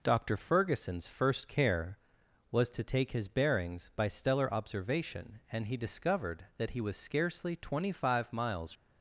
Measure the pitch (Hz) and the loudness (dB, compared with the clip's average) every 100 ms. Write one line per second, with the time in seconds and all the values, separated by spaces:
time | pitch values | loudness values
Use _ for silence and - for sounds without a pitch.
0 | - 117 - 107 - 175 190 135 - 90 | 4 2 2 -4 4 4 4 0 -2 -6
1 | - - 131 135 - - 127 85 85 101 | -6 2 2 2 -2 2 4 4 0 -10
2 | _ _ _ _ _ 120 123 - 113 131 | _ _ _ _ _ 2 2 0 0 0
3 | 131 123 98 - 147 113 87 87 - - | 0 -2 -2 2 4 2 0 -6 -8 -2
4 | 107 - 135 135 135 107 - 101 95 156 | -2 0 2 2 2 0 -2 -6 0 -2
5 | - 95 78 104 _ 113 107 123 113 - | -2 -8 -12 -16 _ -6 -4 -4 -4 -2
6 | 165 190 95 82 - - 113 120 104 95 | 0 0 -2 -6 -12 -6 -4 -2 -2 -4
7 | - 147 175 - 175 170 - 143 196 175 | -2 0 0 -2 -6 -6 -4 -2 -2 -2
8 | 131 120 117 113 120 90 82 - _ _ | 0 0 0 -2 -2 -2 -6 -10 _ _